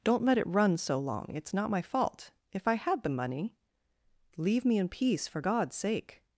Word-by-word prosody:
"Don't 240 Hz, +1 st, +3 dB
let 260 Hz, -1 st, +6 dB
it 220 Hz, -, +1 dB
run 200 Hz, -1 st, +4 dB
so 140 Hz, -6 st, -1 dB
long; 135 Hz, 0 st, -4 dB
it's 150 Hz, +4 st, -8 dB
not 205 Hz, +3 st, 0 dB
my 195 Hz, -4 st, +1 dB
fault. 255 Hz, +8 st, -2 dB, 0.2 s
If 195 Hz, +1 st, -7 dB
I 225 Hz, -, +5 dB
had 315 Hz, +6 st, -1 dB
the -, -, -1 dB
money...." 130 Hz, -, -4 dB, 0.8 s
"Leave 205 Hz, +10 st, +1 dB
me 240 Hz, -3 st, +5 dB
in 190 Hz, -3 st, +1 dB
peace, 225 Hz, -, 0 dB
for 155 Hz, -, -6 dB
God's 205 Hz, +7 st, 0 dB
sake!" 215 Hz, +3 st, -4 dB
200 Hz, 205 wpm, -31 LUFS, 165-230 Hz, 0.8 s, let